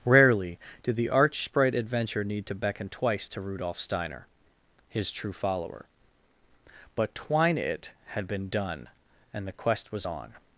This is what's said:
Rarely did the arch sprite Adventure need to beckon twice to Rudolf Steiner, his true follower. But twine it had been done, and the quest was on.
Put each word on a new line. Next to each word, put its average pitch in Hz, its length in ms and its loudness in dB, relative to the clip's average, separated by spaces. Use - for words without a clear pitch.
Rarely 120 520 6
did 120 120 0
the 117 140 0
arch 143 340 4
sprite 131 320 2
Adventure 117 480 -2
need 104 240 -4
to - 80 -6
beckon 101 340 -4
twice 113 400 -2
to - 120 -8
Rudolf 92 380 -6
Steiner, 82 480 -4
his 107 220 -2
true 101 220 -6
follower. 92 520 -4
But 110 200 0
twine 156 420 2
it 78 340 -4
had 101 220 -6
been 98 220 -4
done, 87 380 -4
and 98 140 -6
the 92 40 -8
quest - 400 0
was 104 140 -4
on. 73 260 -6